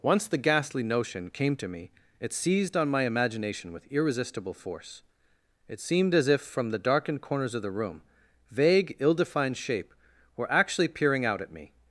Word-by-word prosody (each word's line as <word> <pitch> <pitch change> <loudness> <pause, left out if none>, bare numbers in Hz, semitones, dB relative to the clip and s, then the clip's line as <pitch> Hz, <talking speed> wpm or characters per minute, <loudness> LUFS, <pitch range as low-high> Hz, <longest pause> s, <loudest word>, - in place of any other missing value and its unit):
Once 200 +4 +3
the 165 - 0
ghastly 150 -1 +2
notion 110 -6 -3
came 140 +5 -1
to 140 - -8
me, 90 -1 -12 0.3
it - - -7
seized 185 +1 +1
on 160 -4 +2
my 135 -1 +2
imagination 110 -6 -2
with 85 +9 -16
irresistible 140 -4 -2
force. - - -12 0.6
It - - -12
seemed 180 +2 +2
as 160 -5 +5
if 145 -1 +5
from 125 -5 -4
the 110 - -2
darkened 145 +2 +1
corners 135 -4 -3
of 120 - -4
the 100 -1 -6
room 95 -6 -6 0.5
vague, 170 +6 +4
ill 150 +4 +5
defined 145 -7 -1
shape - - -4 0.4
were - - -5
actually 175 -3 +4
peering 140 -5 +1
out 105 -4 0
at - - -10
me. 80 -2 -17
135 Hz, 180 wpm, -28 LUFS, 115-155 Hz, 0.6 s, as